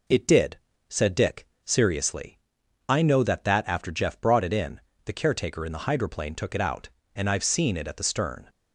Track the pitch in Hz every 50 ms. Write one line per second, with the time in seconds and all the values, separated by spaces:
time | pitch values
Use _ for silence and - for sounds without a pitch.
0 | _ _ 131 - - - 170 120 78 - - - _ _ _ _ _ _ - -
1 | 113 101 90 - 113 85 - - - _ _ _ _ - - - 117 95 82 71
2 | - - - 76 - - _ _ _ _ _ _ _ _ _ _ _ - 131 151
3 | 165 151 139 135 123 104 92 - _ 104 98 104 - - 90 85 - 92 80 -
4 | 98 85 - _ - 113 120 117 95 85 101 107 85 69 60 - _ _ _ _
5 | _ - 104 - - 156 120 - - 82 - 80 80 80 80 78 - - 147 131
6 | 110 85 - - 76 76 78 - 107 95 - 98 98 80 60 - - - _ _
7 | _ _ _ 98 98 101 101 95 - - - - 170 127 92 80 73 - - -
8 | - - - - 98 71 62 - - - _ _ _ _